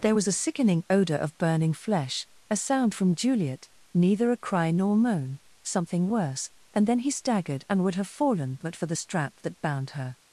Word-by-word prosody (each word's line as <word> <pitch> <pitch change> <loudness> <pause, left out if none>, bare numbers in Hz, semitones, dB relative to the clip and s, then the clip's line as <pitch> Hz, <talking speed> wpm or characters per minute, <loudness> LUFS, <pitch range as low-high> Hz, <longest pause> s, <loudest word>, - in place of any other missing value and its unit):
There 220 -1 +4
was 210 -2 +3
a - - +3
sickening 205 - +2
odor 190 -5 +4
of 155 +2 -4
burning 160 -2 +2
flesh, 155 -5 -2 0.2
a 215 - 0
sound 245 0 +2
from 185 -3 +2
Juliet, 180 - -1 0.2
neither 200 +7 +4
a 245 - +2
cry 170 -7 0
nor 190 +5 +2
moan, 175 - +1 0.2
something 180 -1 -1
worse, 175 - -2 0.2
and 210 0 +4
then 240 +1 +3
he 280 +4 -1
staggered 190 - -1
and 195 -2 +2
would 190 0 0
have 200 0 -2
fallen 185 - -1
but 165 +1 -7
for 175 - -4
the 165 - -3
strap 165 -3 -3
that - - -8
bound 140 -4 -3
her. 130 -3 -8
185 Hz, 200 wpm, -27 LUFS, 160-215 Hz, 0.2 s, There